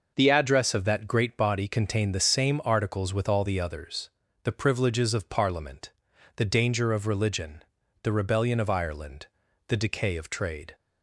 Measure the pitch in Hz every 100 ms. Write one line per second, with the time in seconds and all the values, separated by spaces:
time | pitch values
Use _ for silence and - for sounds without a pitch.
0 | _ - 135 147 135 135 120 107 98 104
1 | 104 117 120 - 104 98 101 - 104 110
2 | 101 95 - - 135 147 127 110 104 101
3 | 95 98 95 101 101 95 87 82 - -
4 | - _ _ _ - - 143 123 127 117
5 | 117 113 - - 101 87 71 69 - _
6 | _ _ - - 107 120 120 120 117 107
7 | 107 98 107 - 78 76 _ _ _ _
8 | - 107 101 110 120 117 104 92 85 73
9 | 73 71 - _ _ _ - 113 110 -
10 | 107 85 - - 92 76 80 - _ _